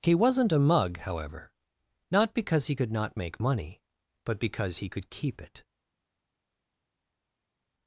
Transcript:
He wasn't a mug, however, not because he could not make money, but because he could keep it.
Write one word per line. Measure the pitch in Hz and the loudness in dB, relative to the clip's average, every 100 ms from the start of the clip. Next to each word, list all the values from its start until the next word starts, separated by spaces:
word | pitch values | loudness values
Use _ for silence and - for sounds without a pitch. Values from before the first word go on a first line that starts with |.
He | 170 | 4
wasn't | 170 240 254 233 | 4 4 4 4
a | 156 | 4
mug, | 143 170 92 87 | 6 4 2 -4
however, | - 85 76 - - _ _ _ _ _ _ | -6 -6 -6 -12 -18 _ _ _ _ _ _
not | 190 220 | 2 2
because | - - 156 | -2 0 0
he | - | 0
could | 139 120 | -2 0
not | 110 107 - | 0 -2 -4
make | 85 - | -8 -2
money, | 120 123 78 92 _ _ _ _ | -2 0 -4 -14 _ _ _ _
but | - 104 | -6 -4
because | 110 - 98 90 | -4 -2 -4 -4
he | 98 | -6
could | - - | -8 -10
keep | - 143 - | -6 -6 -6
it. | - - _ _ _ _ _ _ _ _ _ _ _ _ _ _ _ _ _ _ _ _ _ _ | -18 -20 _ _ _ _ _ _ _ _ _ _ _ _ _ _ _ _ _ _ _ _ _ _